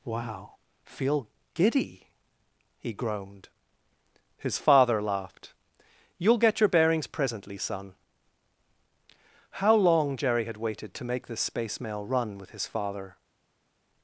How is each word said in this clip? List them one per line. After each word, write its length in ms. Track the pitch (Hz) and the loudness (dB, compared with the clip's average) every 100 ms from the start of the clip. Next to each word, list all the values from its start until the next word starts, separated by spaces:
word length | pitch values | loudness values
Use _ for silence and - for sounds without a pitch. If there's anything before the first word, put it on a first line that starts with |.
"Wow, 520 | - 113 120 98 98 _ _ _ | -6 -6 -6 -10 -14 _ _ _
feel 440 | - - 135 147 120 _ _ | -20 -4 -2 -2 -4 _ _
giddy!" 540 | - 202 269 - - _ _ _ _ _ _ _ _ | 0 2 2 -2 -10 _ _ _ _ _ _ _ _
he 120 | 120 | -8
groaned. 580 | 104 120 104 98 101 - _ _ _ _ _ _ _ _ _ | -4 -4 -4 -8 -18 -20 _ _ _ _ _ _ _ _ _
His 180 | 131 - | -6 0
father 460 | - 139 120 110 | 6 6 6 2
laughed. 500 | 104 98 95 _ - _ _ _ _ _ _ _ | -2 -4 -6 _ -20 _ _ _ _ _ _ _
"You'll 200 | 175 233 | 2 4
get 240 | 226 - | 4 4
your 80 | 202 | 4
bearings 360 | 170 160 165 - | 4 4 2 -2
presently, 520 | - 135 110 - 101 | -4 -4 -4 -10 -10
Son." 360 | - 95 98 92 _ _ _ _ _ _ _ _ _ _ _ _ _ _ _ | -6 -6 -8 -18 _ _ _ _ _ _ _ _ _ _ _ _ _ _ _
How 240 | - 202 220 | 0 4 6
long 400 | 185 165 143 131 | 6 4 2 0
Jerry 300 | 139 120 110 | 0 0 -2
had 100 | 107 | -4
waited 380 | 110 104 104 | -4 -4 -10
to 100 | - | -8
make 240 | 123 127 - | -4 -6 -6
this 140 | 113 | -6
space 400 | - 123 113 - | -4 -4 -6 -6
mail 240 | 113 104 104 | -6 -6 -2
run 320 | 127 113 98 | -2 -2 -8
with 140 | 98 | -14
his 140 | 104 - | -10 -6
father! 520 | 113 101 101 95 _ _ _ _ _ _ _ _ _ | -4 -4 -6 -10 _ _ _ _ _ _ _ _ _